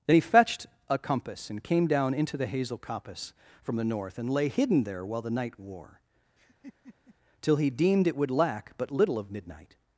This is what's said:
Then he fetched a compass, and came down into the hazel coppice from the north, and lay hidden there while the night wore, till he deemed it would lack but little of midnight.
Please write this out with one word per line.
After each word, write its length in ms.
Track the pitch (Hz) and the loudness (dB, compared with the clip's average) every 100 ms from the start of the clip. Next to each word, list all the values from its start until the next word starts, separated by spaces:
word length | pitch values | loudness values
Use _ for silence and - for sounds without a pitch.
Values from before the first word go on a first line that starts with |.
| - | 6
Then 80 | |
he 60 | 160 | 4
fetched 480 | - 226 226 - - _ _ | 8 6 6 -4 -12 _ _
a 100 | 139 | -6
compass, 540 | - 131 - 98 - | -2 -4 -4 -12 -10
and 120 | 104 | -10
came 220 | - 170 170 | 0 2 4
down 300 | 143 131 135 | 2 2 0
into 200 | 151 139 | -2 -2
the 120 | 123 | -4
hazel 320 | 135 123 120 | -4 -4 -8
coppice 520 | - 113 - 90 - _ - - | -8 -10 -10 -16 -16 _ -20 -12
from 140 | - 117 | -6 -2
the 80 | |
north, 340 | 113 110 95 - | 0 -2 -6 -6
and 100 | 120 | -2
lay 200 | 139 147 | 0 0
hidden 360 | 180 269 165 | 0 2 2
there 220 | 101 92 95 | 2 -6 -6
while 160 | 113 | -6
the 80 | 113 | -4
night 300 | 120 120 - | -4 -4 -8
wore, 420 | 98 92 76 - _ _ _ _ _ _ 285 _ 269 - _ _ _ _ | -14 -14 -16 -20 _ _ _ _ _ _ -20 _ -20 -20 _ _ _ _
till 140 | - 147 | 0 2
he 120 | 143 | 2
deemed 400 | 120 180 196 175 | 2 2 4 2
it 80 | 139 | 0
would 140 | 139 | -2
lack 420 | 131 165 107 - - | 0 0 -2 -12 -8
but 120 | 123 | -6
little 280 | 139 202 113 | 0 2 0
of 120 | 101 | -4
midnight. 460 | 104 85 76 73 _ _ | -12 -12 -18 -20 _ _